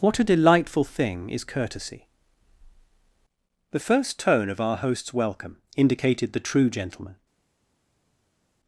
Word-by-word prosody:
What 210 +2 +3
a 245 - +4
delightful 170 -5 +5
thing 115 - -5
is - - -6
courtesy! - - -8 1.6
The 150 - -2
first 240 - 0
tone 105 -4 +2
of 100 - -7
our 115 0 -2
host's 130 -3 -4
welcome 110 -5 -5 0.2
indicated 130 -3 +2
the - - -3
true 135 -3 +2
gentleman. 95 -1 -10
130 Hz, 120 wpm, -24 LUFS, 110-160 Hz, 1.6 s, delightful